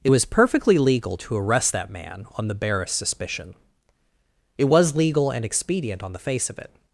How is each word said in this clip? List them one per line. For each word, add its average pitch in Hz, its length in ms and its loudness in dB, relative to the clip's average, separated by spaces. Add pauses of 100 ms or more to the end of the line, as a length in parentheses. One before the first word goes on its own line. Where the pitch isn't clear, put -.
It 139 80 4
was 135 160 4
perfectly 233 540 4
legal 120 380 2
to 107 220 -6
arrest 107 360 0
that 98 160 -6
man 92 380 -14 (100)
on 107 120 -4
the 104 60 -4
barest 101 420 -2
suspicion. - 580 -8 (1000)
It 143 80 2
was 156 300 4
legal 151 360 2
and 117 140 -4
expedient 113 580 -4
on 92 80 -8
the 95 80 -10
face 127 300 -4
of - 100 -12
it. - 160 -18 (180)